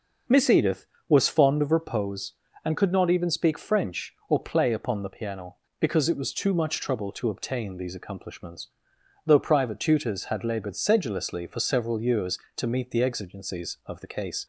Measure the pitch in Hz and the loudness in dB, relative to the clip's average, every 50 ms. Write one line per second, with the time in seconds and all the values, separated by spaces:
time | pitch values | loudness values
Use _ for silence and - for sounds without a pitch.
0 | _ _ _ _ _ _ 240 277 - - 220 156 104 95 95 - - _ _ _ | _ _ _ _ _ _ 4 6 6 6 6 6 6 4 0 -2 -8 _ _ _
1 | _ _ 156 139 - - - - 143 135 143 147 147 139 156 160 160 - - 110 | _ _ 4 6 6 4 4 6 6 6 6 2 2 2 2 0 0 -2 -2 -2
2 | 101 101 98 95 - - _ _ _ _ _ - _ 156 156 - 202 180 180 190 | -2 -2 -6 -6 -10 -12 _ _ _ _ _ -8 _ -4 0 0 0 2 2 2
3 | 185 170 180 175 175 175 160 - - 165 151 - - - 214 208 143 92 87 - | 2 2 2 0 0 -2 -2 2 0 0 0 0 -2 0 0 0 0 -2 -6 -8
4 | - - _ _ _ _ 151 135 - - - 170 147 123 113 104 - - 110 101 | -10 -12 _ _ _ _ 0 0 0 0 0 2 2 2 0 -2 -2 -4 -4 -4
5 | 98 95 - - 110 101 98 95 90 90 - _ _ _ _ _ - 151 - 160 | -4 -6 -6 -6 -8 -8 -6 -8 -10 -14 -16 _ _ _ _ _ -2 2 2 2
6 | 139 160 170 143 135 - - - - 196 190 170 160 151 - - - - 135 110 | 2 2 -2 -2 -4 -6 -6 -2 0 0 2 2 0 0 -2 -6 -2 -4 -2 -2
7 | 104 101 - - - 113 98 - - - 131 123 113 101 92 90 92 90 92 90 | -2 -6 -6 -2 -2 -2 -2 -4 -6 -6 -4 -4 -4 -6 -6 -6 -6 -6 -6 -10
8 | - - 101 92 - 87 - - - 85 85 - - _ _ _ _ _ _ _ | -8 -8 -10 -8 -8 -14 -14 -12 -12 -12 -12 -12 -16 _ _ _ _ _ _ _
9 | _ _ _ _ _ 156 151 139 - - 156 143 131 117 104 - - - 156 147 | _ _ _ _ _ 4 4 4 6 4 2 2 2 -2 -4 -4 0 2 2 2
10 | - 120 101 95 - - 113 101 113 117 117 113 101 104 92 - - - 220 220 | 2 -2 -4 -4 -4 -6 -6 -4 -2 -2 -2 -2 -4 -6 -6 -2 2 2 2 2
11 | 156 123 98 92 - - - 87 87 - - 123 - - - 123 113 117 117 110 | 2 -2 -4 -4 -4 -4 -6 -6 -8 -6 -6 -4 -2 0 0 0 0 0 -4 0
12 | 113 123 120 107 92 92 - - - _ _ - - 120 117 131 123 _ - 117 | 2 2 2 2 0 -2 -6 -8 -10 _ _ -6 -4 -2 -2 -2 -4 _ 0 0
13 | 123 127 120 - 101 90 - 98 95 - 95 87 85 - - _ _ - 90 - | 0 0 -2 -6 -10 -10 -12 -12 -10 -8 -8 -6 -8 -8 -12 _ _ -12 -10 -10
14 | - - - - 101 92 - - - | -12 -10 -8 -6 -6 -6 -6 -8 -8